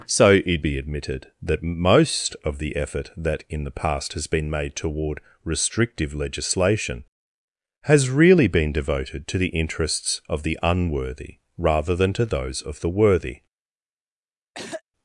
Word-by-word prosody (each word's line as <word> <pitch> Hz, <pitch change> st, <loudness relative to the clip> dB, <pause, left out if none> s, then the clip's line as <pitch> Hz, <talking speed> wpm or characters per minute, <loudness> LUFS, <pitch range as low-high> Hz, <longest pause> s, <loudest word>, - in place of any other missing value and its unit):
So 100 Hz, -2 st, +7 dB
it 85 Hz, -3 st, -1 dB
be 75 Hz, -4 st, -2 dB
admitted 70 Hz, -2 st, -8 dB
that -, -, -2 dB
most 90 Hz, -, +3 dB
of 75 Hz, -2 st, -4 dB
the 75 Hz, -1 st, -6 dB
effort -, -, -5 dB
that 80 Hz, -2 st, -4 dB
in 75 Hz, -2 st, -7 dB
the 70 Hz, -, -8 dB
past -, -, -4 dB
has -, -, -5 dB
been 75 Hz, -1 st, -2 dB
made 75 Hz, -2 st, -5 dB
toward 75 Hz, -1 st, -5 dB, 0.2 s
restrictive 110 Hz, -11 st, -1 dB
legislation 70 Hz, -3 st, -1 dB, 0.8 s
has 145 Hz, -3 st, +5 dB
really 165 Hz, +4 st, +7 dB
been 75 Hz, -4 st, +1 dB
devoted 70 Hz, -1 st, -4 dB
to 95 Hz, -, -2 dB
the 90 Hz, -1 st, +1 dB
interests 80 Hz, -1 st, -2 dB
of 75 Hz, -, -4 dB
the 80 Hz, +1 st, -3 dB
unworthy 80 Hz, -7 st, -2 dB, 0.2 s
rather 80 Hz, +1 st, +1 dB
than 95 Hz, +1 st, +2 dB
to 120 Hz, -, 0 dB
those 65 Hz, -, -4 dB
of -, -, -11 dB
the 85 Hz, -, -2 dB
worthy. 105 Hz, +2 st, +2 dB
80 Hz, 145 wpm, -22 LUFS, 75-90 Hz, 0.8 s, So